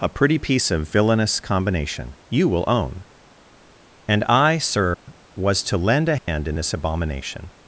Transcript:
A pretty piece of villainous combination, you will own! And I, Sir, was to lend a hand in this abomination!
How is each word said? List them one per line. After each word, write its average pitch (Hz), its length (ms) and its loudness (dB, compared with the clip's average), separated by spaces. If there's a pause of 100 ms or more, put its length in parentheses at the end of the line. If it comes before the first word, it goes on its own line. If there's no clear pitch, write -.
A 90 60 0
pretty 151 300 2
piece 131 320 0
of 78 180 -2
villainous 107 500 2
combination, 90 760 -2 (120)
you 151 220 0
will 85 160 0
own! 90 380 -2 (1040)
And 104 160 2
I, 143 340 4
Sir, 92 560 -2 (220)
was 95 280 0
to - 140 -2
lend 127 320 2
a 156 60 2
hand 78 320 -4
in 78 100 -2
this 80 180 -4
abomination! 80 800 -4 (160)